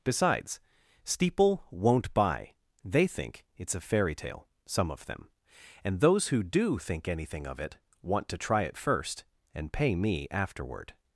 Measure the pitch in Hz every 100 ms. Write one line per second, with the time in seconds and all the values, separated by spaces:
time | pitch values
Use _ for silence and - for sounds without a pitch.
0 | - 123 180 120 - - _ _ _ _
1 | - - 180 - 196 196 - 87 107 123
2 | - - 98 64 50 _ _ _ 101 139
3 | 185 - 60 - _ - 90 92 - 107
4 | 92 76 - - - _ - - 85 71
5 | - - - _ _ - - - 101 92
6 | 156 202 - 123 90 180 226 110 - 82
7 | 90 82 78 78 71 67 73 - _ _
8 | 85 101 - 87 - 107 82 - - 98
9 | - - _ _ _ - 78 - 143 87
10 | 107 80 71 98 95 - 65 53 50 _
11 | _